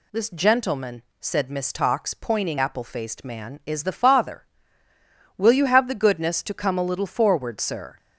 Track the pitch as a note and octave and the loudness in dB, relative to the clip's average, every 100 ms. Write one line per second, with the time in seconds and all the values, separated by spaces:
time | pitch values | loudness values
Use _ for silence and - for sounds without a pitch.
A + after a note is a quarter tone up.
0 | _ A3+ G#3+ D#3+ F#3+ A#3+ G#3+ C3+ B2+ B2 | _ -8 -6 2 2 4 0 -4 -6 -12
1 | _ _ - D#3 B2+ C#3 C3 - C3 C#3 | _ _ -2 -2 -2 -6 -6 0 0 0
2 | - - - A3 F#3 C#3 C3+ B2+ A#2 A#2+ | -4 -10 -2 -2 0 0 -2 -2 -8 -8
3 | A2+ - B2+ A2+ A2 C#3+ - D#3 D#3 - | -8 -8 -10 -10 -10 -10 -6 -4 -4 2
4 | B3+ C4+ D3 E2+ _ _ _ _ _ _ | 4 4 0 -10 _ _ _ _ _ _
5 | _ _ _ - G3+ C4 C4+ B3+ B3 A#3 | _ _ _ 2 4 4 6 4 4 2
6 | G#3+ E3+ E3 - - G3 G3+ F#3 F3+ F3+ | 2 2 -2 -2 -6 -4 -2 0 -2 -2
7 | G3 - A3 E3 B2 G#2+ - A2+ C#2+ - | -4 2 2 2 -2 -6 -6 -6 -10 -18
8 | _ | _